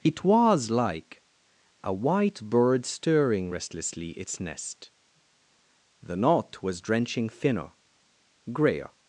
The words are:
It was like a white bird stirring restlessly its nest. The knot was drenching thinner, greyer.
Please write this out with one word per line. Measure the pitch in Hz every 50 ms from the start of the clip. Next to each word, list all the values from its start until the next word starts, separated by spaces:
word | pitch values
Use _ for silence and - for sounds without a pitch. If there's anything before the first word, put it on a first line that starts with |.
| _
It | 160 156 - -
was | 180 208 233 240 226 202 151 117 110
like | 113 120 120 101 82 80 - _ - _ _ _ _ _ _ _ _ _ _ _ _ _ -
a | 101 95
white | 95 113 143 180 202 208 202 202 -
bird | 107 107 113 120 120 127 131 131 123
stirring | - - - - 160 160 151 143 127 110 95 92 90
restlessly | 90 87 - - - 82 78 - - - 85 85
its | - - 92 - - -
nest. | 95 82 73 - - - - _ - - _ _ _ _ _ _ _ _ _ _ _ _ _ _ _ _ _ _ _ _ _ _
The | - - 87
knot | 90 110 147 170 131 - _ - - -
was | 95 90 90
drenching | - - 110 113 120 - - 127 113
thinner, | 110 - - - 143 120 92 71 - _ _ _ _ _ _ _ _ _ _ _ _ _ _ _ -
greyer. | 120 143 151 135 90 73 67 - _ _ _